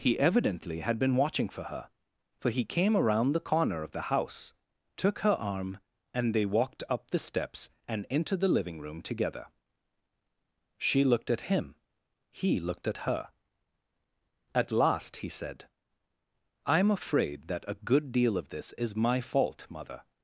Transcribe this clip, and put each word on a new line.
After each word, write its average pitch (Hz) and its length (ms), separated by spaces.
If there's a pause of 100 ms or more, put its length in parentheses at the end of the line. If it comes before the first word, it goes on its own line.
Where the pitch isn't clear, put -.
He 120 160
evidently 117 600
had 110 200
been 127 200
watching 131 320
for 87 140
her, 67 260 (500)
for 120 120
he 120 120
came 202 320
around 120 380
the 165 120
corner 110 380
of 80 80
the - 160
house, - 460 (420)
took 202 240
her 208 160
arm, 95 440 (340)
and 120 200
they 104 120
walked 110 420
up - 240
the - 80
steps - 500 (160)
and 107 240
into 170 280
the 185 100
living 87 320
room 76 220
together. 107 460 (1300)
She - 260
looked 127 260
at 120 220
him; 82 240 (540)
he 151 320
looked 85 260
at - 160
her. 110 240 (1300)
At 123 160
last 123 460
he 92 100
said: 71 380 (1000)
"I'm 180 240
afraid 82 600
that 87 180
a 107 120
good 127 340
deal 120 240
of 80 100
this 76 300
is 110 180
my 120 240
fault, 123 500
Mother." 76 340 (200)